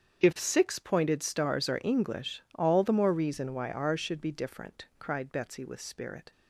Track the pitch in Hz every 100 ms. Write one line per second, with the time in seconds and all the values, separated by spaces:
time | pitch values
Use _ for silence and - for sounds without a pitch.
0 | _ _ 180 - - 311 370 - - 185
1 | 156 151 - - 147 135 143 127 196 262
2 | 190 110 127 - _ - 165 175 202 214
3 | 202 165 151 139 131 131 123 127 147 160
4 | - 160 156 147 131 - - - - _
5 | - 143 135 139 120 - 131 - - -
6 | 120 110 - _